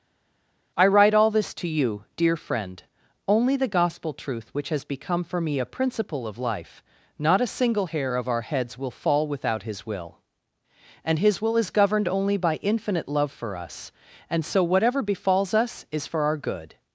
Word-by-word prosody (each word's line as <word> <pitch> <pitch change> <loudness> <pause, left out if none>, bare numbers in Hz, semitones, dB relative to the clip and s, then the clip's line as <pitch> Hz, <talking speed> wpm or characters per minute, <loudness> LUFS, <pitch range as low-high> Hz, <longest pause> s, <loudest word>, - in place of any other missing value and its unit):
I 185 +2 +7
write 205 +1 +7
all 215 +1 +7
this 215 -1 0
to 175 - -5
you, 125 -10 -1
dear 165 0 +3
friend, 100 - -5 0.5
only 235 +7 +4
the 265 -1 +1
Gospel 175 -5 0
truth 125 -6 -7
which 145 +1 -4
has 150 -4 -2
become 175 +6 -3
for 175 +1 -4
me 155 -5 -1
a 125 - -2
principle 220 - -3
of 110 +1 -8
life: 120 -4 -5 0.4
not 165 +8 +4
a 250 - -1
single 230 -6 +1
hair 145 -8 -2
of 125 0 -2
our 120 -1 0
heads 125 0 -4
will 130 -3 -5
fall 150 +1 +1
without 120 -7 -2
His 110 -2 -8
will. 95 -6 -8 0.8
And 160 -1 +1
His 210 0 +3
will 225 +1 +1
is 225 -5 +1
governed 210 0 +3
only 195 +2 +1
by 170 -4 0
infinite 205 -6 -1
love 145 -1 0
for 105 -6 -7
us, 85 -1 -10 0.4
and 165 -2 -1
so 190 +3 +2
whatever 225 +10 +3
befalls 195 -1 +1
us 230 +3 0
is 155 -1 -3
for 160 - -2
our 150 +1 +1
good. 85 - -7
165 Hz, 190 wpm, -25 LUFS, 130-200 Hz, 0.8 s, I